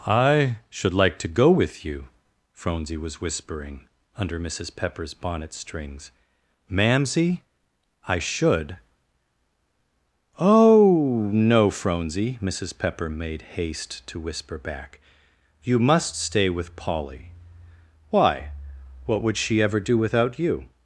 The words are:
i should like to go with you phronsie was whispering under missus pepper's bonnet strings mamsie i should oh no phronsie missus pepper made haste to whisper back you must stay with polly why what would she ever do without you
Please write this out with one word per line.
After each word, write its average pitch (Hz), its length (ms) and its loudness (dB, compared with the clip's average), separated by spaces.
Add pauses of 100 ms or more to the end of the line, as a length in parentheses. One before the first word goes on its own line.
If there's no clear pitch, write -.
i 131 520 2 (140)
should 90 240 -2
like 95 240 4
to - 80 -8
go 117 240 4
with 147 340 0
you 71 220 -10 (460)
phronsie 82 440 -6
was 78 240 -10
whispering 73 680 -10 (300)
under 87 220 -6
missus 85 320 -10
pepper's 85 420 -8
bonnet 82 400 -10
strings 71 560 -14 (580)
mamsie 135 760 0 (640)
i 92 100 -2
should 87 600 -2 (1600)
oh 185 920 6
no 110 380 6
phronsie 90 720 -4
missus 92 320 -6
pepper 85 360 -6
made 80 440 -10
haste - 540 -8
to - 120 -12
whisper 80 380 -10
back 71 420 -12 (600)
you 123 160 0
must 143 380 2
stay 98 340 0
with 87 260 -6
polly 73 580 -8 (760)
why 82 440 2 (520)
what 110 160 -2
would 110 160 -2
she 110 240 0
ever 107 180 0
do 113 200 0
without 117 400 0
you 123 260 -4 (200)